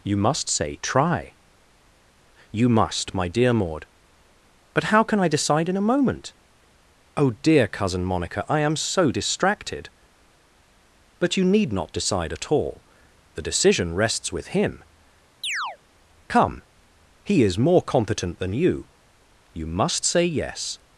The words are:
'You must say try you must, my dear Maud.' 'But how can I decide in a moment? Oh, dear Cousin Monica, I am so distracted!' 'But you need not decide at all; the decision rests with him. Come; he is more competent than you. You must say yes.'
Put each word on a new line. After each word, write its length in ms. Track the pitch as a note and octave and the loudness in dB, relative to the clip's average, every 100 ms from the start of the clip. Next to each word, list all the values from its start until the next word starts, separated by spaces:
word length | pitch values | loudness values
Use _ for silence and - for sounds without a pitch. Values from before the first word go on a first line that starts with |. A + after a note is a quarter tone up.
'You 140 | G2+ G2+ | -2 2
must 320 | G#2+ D#3+ - | 2 0 -4
say 280 | - D2+ D2 | -4 -4 -6
try 520 | - B2+ D#3+ B2 C#2 _ _ _ _ _ _ _ _ _ _ _ - | 0 2 2 -2 -6 _ _ _ _ _ _ _ _ _ _ _ -10
you 140 | G#2 B2 | 0 4
must, 460 | A2 F2 - - | 4 2 -2 -6
my 160 | G2 F2+ | -4 -2
dear 240 | G#2 B2 | 2 2
Maud.' 320 | A#2 F2 D#2 - _ _ _ _ _ _ _ _ | 2 -2 -6 -14 _ _ _ _ _ _ _ _
'But 120 | D#3 | -4
how 180 | - G#3+ | 2 2
can 180 | A3+ G#3+ | 2 0
I 80 | F3 | 0
decide 400 | D3 - D3+ E3+ | 0 0 0 0
in 80 | G3 | -2
a 100 | G#3 | 0
moment? 460 | C4+ A#3+ D#2 - _ _ _ _ _ _ _ _ | 2 0 -2 -10 _ _ _ _ _ _ _ _
Oh, 140 | - C#3 G#2+ | 0 0 2
dear 240 | D#3 D#3 | 4 4
Cousin 380 | G#2+ - G2 F2+ | 4 0 -2 0
Monica, 400 | F2+ F2+ E2+ - - | -2 -2 -2 -6 -2
I 100 | D3 | 0
am 160 | D3+ | 0
so 340 | D#3 - - D#3 | -2 -2 2 2
distracted!' 800 | G#2 - - F#3 G#3 - C#2+ - _ _ _ _ _ _ _ _ _ _ _ _ _ | 2 -4 0 0 0 -8 -12 -14 _ _ _ _ _ _ _ _ _ _ _ _ _
'But 200 | F3 - | -2 0
you 80 | |
need 260 | F3+ G#3 F#3 | 2 2 2
not 220 | G2 D#2 | -4 -4
decide 400 | F2 - G2 D#2+ | -4 -2 -2 -4
at 180 | E2+ - | -6 -2
all; 320 | D3 D2+ - _ _ _ _ _ | 0 0 -8 _ _ _ _ _
the 60 | - | -10
decision 540 | D#2 - F#3 G#3 F2 | -4 2 4 4 -2
rests 380 | E2+ A2+ - - | 0 -2 -2 -6
with 140 | E2 - | -8 -4
him. 360 | F#3 G3 B1 - _ _ _ _ _ - - B5 - _ _ _ _ _ | -2 -2 -6 -20 _ _ _ _ _ -8 -8 -8 -12 _ _ _ _ _
Come; 340 | A#3+ A2+ A#1+ _ _ _ _ _ _ | 2 2 -2 _ _ _ _ _ _
he 200 | - G3 | 0 4
is 160 | G#2 F2+ | 4 4
more 240 | C#3+ F3 | 4 4
competent 560 | - C3+ G#2+ G#2+ F2+ E2 | 4 0 0 -2 -4 -4
than 160 | F#2 | -4
you. 320 | A2 F3 D2 - _ _ _ _ _ _ | 0 0 0 -8 _ _ _ _ _ _
You 140 | E2 D#2+ | -10 -6
must 380 | F2 D3 - | -2 0 0
say 200 | - F3 | 0 0
yes.' 540 | F3 C#3 C#2 - - - _ | 0 -2 -4 -8 -12 -12 _